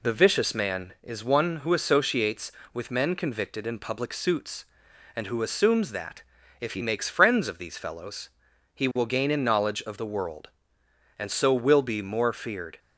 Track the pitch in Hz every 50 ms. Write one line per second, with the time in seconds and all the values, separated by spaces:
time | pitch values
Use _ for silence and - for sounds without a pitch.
0 | - 120 110 113 180 196 - - 110 - - 113 104 98 95 92 92 90 - _
1 | - - 117 104 107 123 135 143 165 175 165 156 127 165 175 151 - - 151 143
2 | 139 - - 127 110 107 110 - - - - - - - _ 123 117 - 123 123
3 | 135 165 180 - - 147 113 107 101 - - 110 101 117 117 104 - - 110 110
4 | 120 - - - - - 175 - - - - - - _ _ _ _ _ - -
5 | - - - 120 107 98 117 113 113 104 - - 202 220 233 226 208 139 104 90
6 | 82 82 - - - _ _ _ _ - _ _ 120 113 - 95 117 113 110 104
7 | - - - - 180 226 254 233 151 107 85 - 90 80 - - - 82 82 85
8 | 85 101 - - - - _ _ _ _ _ _ _ _ _ - 135 131 - 123
9 | 120 113 127 131 135 143 147 147 131 120 110 104 104 107 104 - - 110 104 -
10 | 117 107 104 101 92 85 78 76 - - _ _ _ _ _ _ _ _ _ _
11 | _ _ _ - 104 101 - - - 135 131 123 117 135 147 143 135 120 110 107
12 | 98 98 104 113 120 117 110 - - 120 107 92 87 82 - - _ _ _